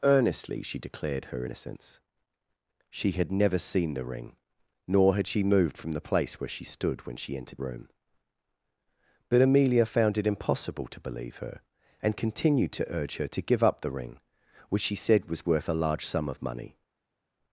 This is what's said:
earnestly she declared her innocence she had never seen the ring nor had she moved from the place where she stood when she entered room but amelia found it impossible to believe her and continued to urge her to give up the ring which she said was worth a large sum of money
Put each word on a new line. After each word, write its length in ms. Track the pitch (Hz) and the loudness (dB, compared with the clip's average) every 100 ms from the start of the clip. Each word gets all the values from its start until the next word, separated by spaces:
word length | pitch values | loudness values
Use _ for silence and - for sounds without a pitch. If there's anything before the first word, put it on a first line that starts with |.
earnestly 600 | 139 139 110 - - 53 | 6 6 4 0 -4 -6
she 160 | - 67 | -6 -8
declared 460 | - - 78 67 | -8 -6 -4 -4
her 200 | - 65 | -4 -6
innocence 560 | 62 58 - 50 - - _ _ _ _ _ _ _ _ _ | -6 -6 -10 -12 -16 -20 _ _ _ _ _ _ _ _ _
she 220 | - 98 | -2 0
had 180 | 85 80 | 0 0
never 280 | 95 101 87 | 2 2 2
seen 340 | - 95 82 | 2 2 0
the 120 | 67 | -2
ring 300 | 62 60 55 _ _ _ _ _ - | -6 -8 -10 _ _ _ _ _ 0
nor 280 | 98 95 | 6 6
had 120 | 98 95 | 4 0
she 160 | 107 | 0
moved 340 | 98 98 82 - | 4 4 4 -2
from 140 | 82 | -6
the 180 | 76 - | -6 0
place 300 | 90 71 - | 0 0 -6
where 100 | 67 | -8
she 160 | - | -8
stood 400 | - - 87 64 | -10 -4 -4 -4
when 120 | - 60 | -10 -10
she 200 | - 67 | -8 -8
entered 240 | 64 65 | -8 -8
room 280 | 65 58 - _ _ _ _ _ _ _ _ _ _ _ _ _ _ | -8 -8 -14 _ _ _ _ _ _ _ _ _ _ _ _ _ _
but 140 | 123 | 4
amelia 420 | 131 139 135 123 | 6 6 4 4
found 320 | 110 117 110 104 | 2 2 2 2
it 100 | 104 | 0
impossible 600 | 104 - 143 - 73 62 | 0 0 0 -2 -6 -10
to 140 | - | -10
believe 360 | 65 58 60 - | -10 -8 -10 -10
her 240 | 57 - _ _ _ _ | -12 -12 _ _ _ _
and 160 | 107 104 | -4 -2
continued 560 | 113 - 156 143 85 | -4 0 2 4 2
to 180 | - - | 0 -4
urge 260 | 85 73 - | -2 -4 -4
her 100 | 73 | -4
to 140 | - | -4
give 220 | - 117 | 0 4
up 200 | 104 - | 4 2
the 80 | 71 | -6
ring 300 | 65 60 58 _ _ _ - - | -6 -10 -14 _ _ _ -20 -4
which 140 | 104 | -2
she 120 | - | -2
said 340 | 101 - 107 - | -2 4 4 4
was 180 | 82 - | -6 0
worth 220 | 78 80 | 0 0
a 140 | 80 | 0
large 220 | 78 76 | 0 -2
sum 240 | - 85 73 | -2 -4 -4
of 140 | 67 | -6
money 340 | 65 60 52 _ _ _ _ _ _ _ _ | -8 -8 -12 _ _ _ _ _ _ _ _